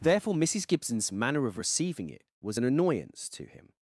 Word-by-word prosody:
Therefore 205 Hz, +6 st, +3 dB
Missus 165 Hz, +4 st, +1 dB
Gibson's 115 Hz, -, 0 dB
manner 130 Hz, +8 st, 0 dB
of 110 Hz, -6 st, -5 dB
receiving 160 Hz, -, -1 dB
it -, -, -18 dB, 0.2 s
was 105 Hz, +3 st, -6 dB
an 120 Hz, -, -1 dB
annoyance 150 Hz, +3 st, 0 dB
to -, -, -13 dB
him. -, -, -25 dB
145 Hz, 185 wpm, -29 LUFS, 115-170 Hz, 0.2 s, Therefore